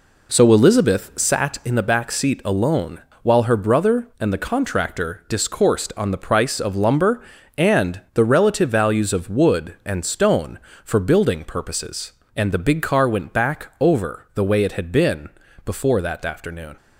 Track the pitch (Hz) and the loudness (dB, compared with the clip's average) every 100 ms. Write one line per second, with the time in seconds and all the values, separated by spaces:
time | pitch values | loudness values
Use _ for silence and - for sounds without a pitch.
0 | _ _ _ - 120 110 143 247 143 98 | _ _ _ 4 6 8 6 6 2 0
1 | - - - 135 143 - 123 120 101 117 | -4 -6 -2 -2 -2 -6 -4 -4 0 -2
2 | 120 - 139 123 104 98 120 156 82 85 | -2 -4 -2 -2 -2 0 0 -2 -4 -12
3 | _ _ - 117 113 113 101 127 208 240 | _ _ 2 2 4 0 2 2 2 0
4 | 240 _ 107 98 - 254 277 95 82 - | -2 _ -4 -2 -2 -2 -2 -2 -4 -4
5 | 82 90 _ 110 - - 190 92 - - | -6 -8 _ -4 -4 0 2 2 -6 -6
6 | 101 92 - 110 123 - 104 98 104 143 | -4 -4 0 0 0 -4 -4 0 2 2
7 | 190 240 - - _ - 185 190 90 92 | 0 -2 -10 -20 _ -2 0 2 0 -6
8 | _ - 113 143 208 202 156 110 107 107 | _ 0 4 4 2 0 0 0 2 0
9 | 104 95 92 107 160 87 82 - - 95 | 0 -4 -4 2 2 2 -4 -14 -8 -6
10 | - - 208 127 71 60 - - - 107 | -6 0 2 2 -2 -16 -20 -20 -2 -2
11 | 90 185 165 82 - 90 - - - - | 2 2 2 -2 -6 -10 -8 -10 -10 -12
12 | - _ _ - 104 90 101 156 - 135 | -14 _ _ -4 -2 0 0 -2 -2 0
13 | 131 107 - 113 123 151 - _ 156 143 | 0 0 -2 -2 -2 -4 -14 _ 2 2
14 | 82 55 _ - 98 104 98 - 85 117 | -2 -10 _ -4 0 2 0 -4 -2 0
15 | 165 80 73 _ _ - - - 135 113 | 0 -2 -12 _ _ -14 -10 -4 0 0
16 | 85 78 82 76 85 85 78 71 _ | -2 -6 -8 -10 -14 -14 -16 -18 _